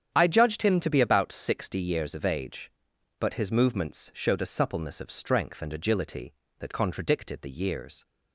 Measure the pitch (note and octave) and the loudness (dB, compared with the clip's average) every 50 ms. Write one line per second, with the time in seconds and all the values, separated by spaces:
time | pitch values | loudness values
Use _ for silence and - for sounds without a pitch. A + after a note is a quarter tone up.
0 | _ _ _ D3 F3 F3 D#3+ A3 A#3 A#3 G#3+ - - G3+ F#3 F3 - D#3 C#3+ C#3 | _ _ _ 4 4 6 6 6 6 6 4 2 2 4 4 4 2 4 4 4
1 | A#2+ A2+ A2 G2+ F#2+ - - - - - A2 - - - - F#2+ F2+ F2+ E2+ E2 | 6 6 6 4 4 2 -4 -4 0 -2 -2 -2 -2 -4 -4 -2 -2 0 0 0
2 | D#2 C#2+ - D2+ F2+ F#2+ E2 D2 C2 A#1+ - - - _ _ _ _ _ _ _ | 0 -2 -4 -2 0 0 0 0 -4 -8 -10 -14 -16 _ _ _ _ _ _ _
3 | _ _ _ _ A2+ G#2 - - A2 F#2+ A2 A#2 B2+ B2+ A#2 G#2 E2 D2 - - | _ _ _ _ -4 -4 -2 -2 -2 0 2 2 2 2 2 -2 -4 -2 -4 -6
4 | - - _ - - A#2+ G2+ F2 F#2 - - - C#3 - - E2+ D#2+ D2 - - | -6 -6 _ -2 0 0 0 0 0 -2 0 0 0 0 0 -4 -4 -4 -6 -8
5 | - - - - - - C3 A2+ D#2 - - - D#2+ D2+ D2+ D#2 D#2+ G#2 A2 F#2+ | -6 -6 -6 -6 -2 0 0 0 0 -4 -8 -8 -8 -6 -6 -4 0 0 0 0
6 | D#2+ - - B1+ B1 - _ _ _ _ _ _ E2 - - - A2 F#2 E2+ - | 0 -4 -6 -10 -10 -10 _ _ _ _ _ _ -12 -10 -2 -2 -2 -2 -2 -4
7 | E2+ - D3+ - - - D2 C#2 - C#2 C2 D#2 F#2 F#2+ D#2+ C2 B1 C2+ - - | 0 0 0 0 0 -10 -10 -8 -8 -10 -6 -4 -2 -2 -2 -4 -6 -10 -14 -16
8 | - _ _ _ _ _ | -16 _ _ _ _ _